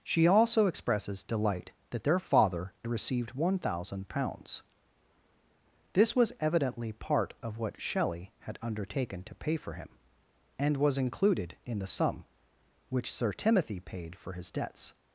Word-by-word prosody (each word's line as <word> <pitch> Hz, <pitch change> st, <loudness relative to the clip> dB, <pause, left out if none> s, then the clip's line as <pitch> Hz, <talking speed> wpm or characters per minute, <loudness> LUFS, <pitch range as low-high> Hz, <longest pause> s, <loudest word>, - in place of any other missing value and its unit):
She 165 Hz, 0 st, +4 dB
also 220 Hz, +2 st, +7 dB
expresses 105 Hz, -, 0 dB
delight 105 Hz, -3 st, -1 dB, 0.2 s
that -, -, -5 dB
their 160 Hz, +6 st, +4 dB
father 95 Hz, -, +3 dB
received 120 Hz, +1 st, 0 dB
one 175 Hz, +8 st, +1 dB
thousand 95 Hz, -, -3 dB
pounds -, -, -3 dB, 1.3 s
this 220 Hz, +4 st, +5 dB
was 240 Hz, -3 st, +5 dB
evidently 135 Hz, -8 st, 0 dB
part 110 Hz, -, -1 dB
of 115 Hz, -1 st, -6 dB
what 110 Hz, -2 st, -5 dB
Shelley 85 Hz, +3 st, -1 dB
had 110 Hz, -, -9 dB
undertaken 105 Hz, -2 st, -4 dB
to -, -, -14 dB
pay 160 Hz, +1 st, -1 dB
for -, -, -9 dB
him, -, -, -11 dB, 0.7 s
and 145 Hz, +1 st, +1 dB
was 140 Hz, -1 st, +3 dB
included 130 Hz, -, +1 dB
in 115 Hz, -4 st, -4 dB
the 95 Hz, -, -5 dB
sum -, -, +1 dB, 0.6 s
which 130 Hz, -1 st, 0 dB
Sir 110 Hz, -5 st, +2 dB
Timothy 180 Hz, -, +2 dB
paid 90 Hz, -1 st, -10 dB
for 95 Hz, -, -11 dB
his 90 Hz, -1 st, -6 dB
debts. -, -, -2 dB
115 Hz, 145 wpm, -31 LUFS, 100-155 Hz, 1.3 s, also